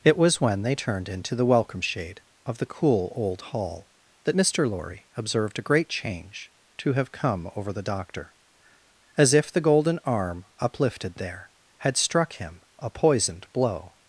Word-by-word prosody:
It 155 0 +7
was 170 -1 +5
when 100 -6 +1
they 125 +4 +1
turned 100 -9 -4
into 95 +4 -6
the 125 +1 +2
welcome 115 -6 +3
shade - - -4 0.2
of - - -7
the - - -3
cool 90 - +1
old 95 -6 -3
hall, - - -7 0.3
that 150 - 0
Mister 185 -4 +4
Lorry 95 -3 -7
observed 110 -2 -2
a - - -10
great 150 +2 +4
change 95 -1 -7 0.2
to 140 - 0
have 135 -1 -1
come 100 - -3
over 105 -1 -6
the 105 - -7
Doctor; 95 -2 -7 0.8
as 145 -2 +8
if 150 0 +5
the 180 - +2
golden 160 +1 +4
arm 95 -8 -2
uplifted - - -2
there, - - -10 0.3
had 135 -2 0
struck 165 -1 +3
him 85 -3 -12 0.2
a - - -7
poisoned 95 - +2
blow. 125 -5 -2
115 Hz, 170 wpm, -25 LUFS, 95-150 Hz, 0.8 s, as